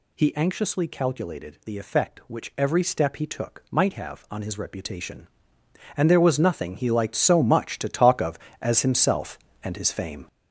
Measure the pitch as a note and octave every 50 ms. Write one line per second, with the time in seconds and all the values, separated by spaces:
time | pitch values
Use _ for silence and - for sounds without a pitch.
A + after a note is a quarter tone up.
0 | _ _ _ - D#3 C#3+ - - D#3 F#3 - - F3+ - - F#3+ F3 D#3 - -
1 | C3+ B2+ - - G#2 E2+ D#2+ C#2+ C#2+ D2+ D2 _ _ A2+ G#2 G2+ G2 - - D3+
2 | A#2+ - _ - - _ A2+ A#2 - - _ - C#3 C#3 D3+ F3 - - - -
3 | D3 C3+ - - D3+ - - - E2+ - _ - _ _ - C#3+ F#3 G3 - A2+
4 | F2 D2 C#2+ - - _ G#2 G#2 G#2 G#2+ G2+ G2+ F#2+ E2 - G2 - - F#2+ E2+
5 | - - D2+ C2 - - _ _ _ _ _ _ _ _ _ - - - - -
6 | D3 D#3+ F3+ F3 E3+ E3+ C#3+ C#3 D#3+ F#3 - - - F2 F#2 F#2 B2+ A#2+ A#2 A#2
7 | A2+ A2+ - - - - F3 E3+ C3 A2 D3+ - - - - - - G#2 - -
8 | B2+ B2 B2 - F2+ E2 E2 - - - - _ - A#2+ A#2 - - C3 B2+ -
9 | - C3 G#2 D2 - - - _ _ _ _ _ - F#2+ F2 - - - - -
10 | F#2 D#2+ D2 D2 C2 _ _ _ _ _